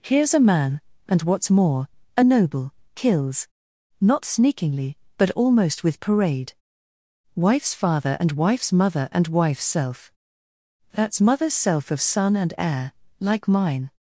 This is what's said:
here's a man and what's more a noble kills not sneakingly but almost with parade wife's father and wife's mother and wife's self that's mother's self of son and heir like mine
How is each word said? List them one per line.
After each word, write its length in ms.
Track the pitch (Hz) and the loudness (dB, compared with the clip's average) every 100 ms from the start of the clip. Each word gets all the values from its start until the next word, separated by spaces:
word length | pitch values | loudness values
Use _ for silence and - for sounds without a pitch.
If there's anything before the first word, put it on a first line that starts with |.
here's 300 | - 277 302 | 0 0 4
a 60 | 311 | 4
man 420 | 226 170 135 143 - - - | 4 4 0 -4 -10 -20 -2
and 140 | 180 | 0
what's 300 | 160 190 - | 0 -2 2
more 360 | 196 180 131 139 - - - | 2 2 0 -6 -14 -6 2
a 60 | |
noble 520 | 247 254 165 135 131 - - | 4 4 2 -2 -8 -12 -20
kills 540 | - 254 170 135 131 - _ _ _ _ _ | -4 0 0 -2 -6 -10 _ _ _ _ _
not 240 | 196 - | 2 2
sneakingly 720 | - - 262 - 160 139 135 - - - | -2 0 0 0 -4 -4 -6 -10 -20 0
but 140 | 190 | 0
almost 520 | - 247 240 170 - | 2 2 2 2 0
with 160 | 170 - | -4 -2
parade 540 | - 208 190 135 127 _ _ _ _ _ _ _ _ | -2 0 0 -2 -8 _ _ _ _ _ _ _ _
wife's 400 | - 180 277 - | -2 0 0 -2
father 420 | - 180 156 139 139 | -4 -2 0 -2 -2
and 100 | 170 | -2
wife's 400 | 143 170 240 - | 0 0 0 0
mother 380 | 180 196 165 - | 0 0 -2 -4
and 160 | 180 165 | -2 -2
wife's 380 | 165 165 135 | 0 0 -2
self 480 | - 170 131 123 - _ _ _ _ _ _ _ _ | -4 -2 -4 -8 -16 _ _ _ _ _ _ _ _
that's 280 | - 214 - | -4 -2 2
mother's 320 | 208 277 320 | 2 2 -2
self 380 | - - 156 - | -2 0 -2 -2
of 100 | 143 | -4
son 360 | - 208 196 208 | -2 0 0 0
and 160 | 175 - | -2 -4
heir 360 | 170 135 131 _ - _ | -4 -4 -6 _ -20 _
like 300 | 196 214 - | -4 -2 0
mine 420 | 196 185 131 135 _ _ | 0 0 -2 -6 _ _